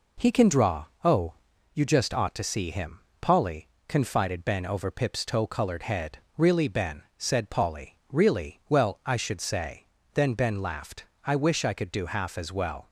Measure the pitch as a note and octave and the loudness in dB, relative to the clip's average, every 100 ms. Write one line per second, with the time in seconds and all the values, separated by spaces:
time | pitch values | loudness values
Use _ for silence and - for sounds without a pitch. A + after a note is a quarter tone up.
0 | _ - A#3+ A#3+ A3+ C#3 G2+ D#2 - _ | _ 0 2 6 6 6 4 2 -8 _
1 | E3 A#2+ E2 - _ _ _ - C#3+ D3 | 2 4 0 -10 _ _ _ -2 2 2
2 | - C3+ F#2+ - - A2 F2 F2 D#2+ D#2+ | 2 -2 -2 -2 -4 -4 -4 -4 -8 -12
3 | _ _ - F3+ G2 D#2 - _ - D#3 | _ _ 2 4 2 -6 -14 _ -2 0
4 | A#2+ A#2 F#2+ F2+ G2+ G2 F2+ G2 F#2+ - | 2 0 0 -2 -2 -2 -2 -2 -4 -4
5 | A#2+ - - A#2 A2 - G2+ E2+ - G2 | -4 -4 -2 -2 -2 -2 -4 -4 -4 -4
6 | D#2 - _ - E3+ F3 C#3+ F#2+ F2 D2 | -6 -12 _ 2 2 4 0 -2 -4 -6
7 | _ _ - B2+ G#2+ - F2 D2+ C#2 _ | _ _ -2 -2 -2 0 0 -2 -14 _
8 | _ C3+ G#3 A2 D#2+ - _ D3 G#2+ - | _ 2 2 2 -6 -14 _ 2 2 -2
9 | - B2 - G2 - F#2+ D2+ - _ _ | -4 -4 -4 -6 -4 -4 -6 -12 _ _
10 | _ - C#3+ A2+ A#2+ G2+ F#2+ D2 - - | _ 0 0 2 0 0 -4 -8 -12 -18
11 | - _ - C#3+ D3+ D#3+ B2 G2+ F#2+ G#2+ | -20 _ -2 2 2 2 -2 -2 -4 -4
12 | F2 G#2+ F2+ - E2 F#2 F2 D2 - | -4 -4 -4 -6 -6 -4 -4 -6 -14